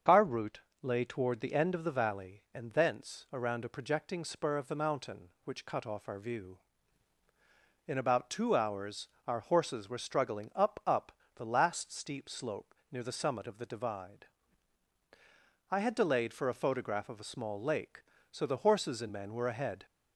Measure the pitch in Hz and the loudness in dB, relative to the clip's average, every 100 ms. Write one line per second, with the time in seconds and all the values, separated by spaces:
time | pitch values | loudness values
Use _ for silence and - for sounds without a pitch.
0 | - 190 208 117 107 - _ _ 139 120 | 10 10 8 0 -2 -6 _ _ 0 0
1 | 123 - 123 120 135 143 175 180 160 127 | 0 0 0 0 0 2 2 0 0 2
2 | 110 98 92 101 _ - 117 147 160 107 | 2 0 -10 -16 _ -12 0 4 4 2
3 | - - - 135 120 120 117 - 123 151 | -12 -16 -10 -2 0 0 -4 -8 -2 -2
4 | - 175 160 - 156 143 139 147 156 147 | -2 -6 -6 -2 0 0 -2 -2 0 -2
5 | - 101 107 _ - 131 - 147 120 104 | -6 -14 -16 _ -10 -10 -6 -6 -4 -8
6 | - 101 110 117 92 92 _ _ _ _ | -6 -8 -6 -6 -8 -18 _ _ _ _
7 | _ _ _ _ _ _ _ _ - 131 | _ _ _ _ _ _ _ _ -6 -2
8 | 127 123 - - 240 156 107 101 101 - | 4 2 2 -4 2 4 2 -2 -6 -10
9 | - _ - 117 - 175 156 120 98 120 | -14 _ -4 -4 4 2 4 -8 -6 -8
10 | - 147 117 104 107 - 202 - - 120 | -2 0 0 -4 -6 2 2 2 0 0
11 | - _ _ - 113 120 170 - - - | 0 _ _ -12 0 4 4 2 -10 -10
12 | - 139 - - 127 98 - _ _ 127 | -8 -8 -8 -8 -6 -6 -10 _ _ -6
13 | 120 - 156 113 98 104 120 110 120 101 | -6 -2 -2 -2 -8 -10 -10 -4 -4 -4
14 | 92 104 - _ _ _ _ _ _ _ | -10 -16 -20 _ _ _ _ _ _ _
15 | _ - - - _ _ _ 190 226 233 | _ -20 -20 -20 _ _ _ 0 0 2
16 | 180 127 117 - 135 117 143 127 117 104 | 4 4 2 -2 -2 2 0 0 0 -4
17 | - 107 104 - 110 101 127 139 - - | -4 -14 -12 -6 -6 -4 -2 -2 -4 -18
18 | _ _ _ - 143 131 208 214 - 117 | _ _ _ -6 -2 4 4 4 0 -4
19 | 117 101 98 117 123 113 131 98 - _ | -6 -6 -8 -2 -2 -2 -4 -6 -12 _
20 | _ | _